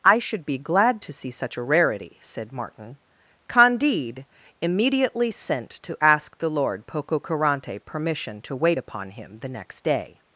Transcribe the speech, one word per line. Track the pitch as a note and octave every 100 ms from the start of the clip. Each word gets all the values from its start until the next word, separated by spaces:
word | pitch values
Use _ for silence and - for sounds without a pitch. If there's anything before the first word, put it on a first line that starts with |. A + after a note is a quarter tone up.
"I | F#3+ A3+
should | - G3+ D3+
be | C3+
glad | C#3+ F3+ A#3 A3+
to | -
see | - C3
such | - B2+ -
a |
rarity," | B2 D#3 D#3 G#2 F2+ _
said | - - A2+
Martin. | B2+ G2+ - A2 C#3+ _ _ _ _ -
Candide | B3 A#3+ A#3+ D4 G3 A#2+ B2+ C3+ _ - _
immediately | E3+ F#3 B3+ C4 B3+ A3+ A#3+
sent | - - C#3 A2+
to | - - D#3+
ask | D3+ D3+ - _
the | D#3+
Lord | D3+ B2+ G2 -
Pococurante | D3+ - D3+ - D#3 D3+ C#3 - G2+
permission | - D#3 D#3+ D#3 - G#2+
to | -
wait | C3 E3 D3+
upon | - G#2 F#2+
him | G#2 F2+ A2
the | C3+
next | B2 F#2+ -
day. | D#3 C3+ E2+ _ _